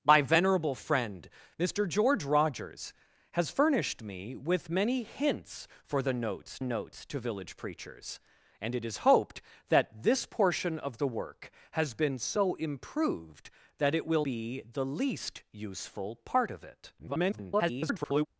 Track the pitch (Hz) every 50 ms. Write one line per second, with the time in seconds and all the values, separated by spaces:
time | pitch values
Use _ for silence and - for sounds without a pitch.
0 | _ 151 151 151 139 117 156 165 185 190 190 180 151 151 131 - - - 156 131
1 | 120 107 98 87 73 - - - - - _ - 170 - - 196 208 180 135 196
2 | 208 262 285 202 147 139 147 147 156 156 131 - 101 82 - - - - - _
3 | _ _ _ _ _ _ - 175 170 - - - 294 320 294 208 139 - - -
4 | 110 104 98 90 92 113 131 98 135 156 180 175 - - 165 185 202 233 254 262
5 | 220 - - - 277 302 190 101 80 - - - - _ - - _ - - 139
6 | 123 135 127 123 117 110 98 80 - - - - 131 127 120 107 92 76 - -
7 | - - - 135 107 120 107 98 92 - - - - 104 87 - - - 64 62
8 | - - - - _ _ _ _ _ _ _ _ 101 117 120 123 107 117 - -
9 | - 269 277 160 104 _ - - _ - - - _ _ 165 143 127 - - 107
10 | 113 196 262 - - - - - 208 180 165 - - 175 160 151 - 139 117 -
11 | 147 131 117 110 90 76 73 _ - - _ - - - - 165 160 143 - -
12 | 156 143 135 123 - - - 208 196 185 - - 160 156 143 131 - - - 294
13 | 320 262 120 85 82 80 76 - _ - _ _ _ _ _ _ 147 143 147 165
14 | - 160 160 156 151 143 123 113 113 117 127 127 - 120 110 143 135 135 139 180
15 | 269 277 190 127 - - - - _ _ - 104 107 101 95 - - - - 107
16 | 95 104 117 _ _ - - 254 240 165 107 80 - 73 62 _ - - _ _
17 | 143 - - 160 175 190 202 208 202 92 - 208 196 - 123 131 156 151 240 -
18 | - - 143 151 151 _ _